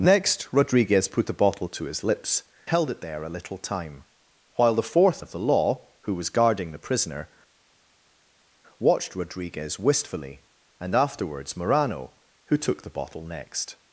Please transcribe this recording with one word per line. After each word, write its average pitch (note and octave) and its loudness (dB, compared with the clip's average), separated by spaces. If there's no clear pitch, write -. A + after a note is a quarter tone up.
Next F#3+ 4
Rodriguez A#2+ 4
put - 0
the - -4
bottle F#2 2
to - -8
his D2 -6
lips - -2
held E3 0
it - -8
there D#2 -8
a D#2+ -8
little F2+ -10
time, D#2+ -8
while A#2 4
the A2 2
fourth F3 2
of - -14
the E2+ -10
law, G#2+ 0
who G2 -4
was F2 -6
guarding G#2 2
the D2+ -12
prisoner, D#2+ -4
watched - 2
Rodriguez F2 -6
wistfully, E2+ -2
and F#2 -4
afterwards F2 -2
Morano, F#2 -2
who D3+ 2
took - -2
the - -14
bottle D2 -10
next. E2 -10